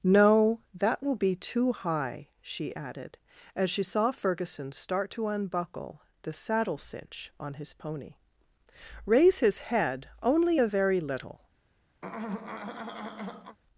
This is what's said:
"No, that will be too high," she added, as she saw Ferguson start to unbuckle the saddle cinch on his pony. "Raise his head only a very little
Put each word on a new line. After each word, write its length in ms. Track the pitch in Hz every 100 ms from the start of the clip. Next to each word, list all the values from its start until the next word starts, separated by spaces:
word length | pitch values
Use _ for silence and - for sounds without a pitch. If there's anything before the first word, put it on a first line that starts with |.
"No, 580 | 185 196 208 220 214 226 _
that 300 | 180 202 254
will 140 | 277 240
be 180 | 190
too 380 | 185 - 240 254
high," 560 | 233 175 156 131 117 143 _
she 340 | - - 151
added, 460 | - 143 135 - - _ - -
as 160 | - 185
she 140 | -
saw 300 | 190 214 226
Ferguson 580 | - 196 170 175 - 139
start 400 | - - 185 196
to 160 | - 220
unbuckle 760 | 208 196 180 170 - - - _ _
the 80 | -
saddle 460 | 156 - 220 220 147
cinch 560 | - - - - - _
on 180 | 143
his 180 | 143 147
pony. 420 | - 156 151 110 - _ _ _ _ _ - - -
"Raise 340 | - 233 359 -
his 200 | 226 -
head 500 | - 233 147 131 - -
only 400 | - 320 339 320
a 80 |
very 340 | 226 196 196 190
little 440 | 147 131 - - _ _ _ _ _ _ 185 226 220 196 214 214 208 233 220 214 214 214 196 - - - _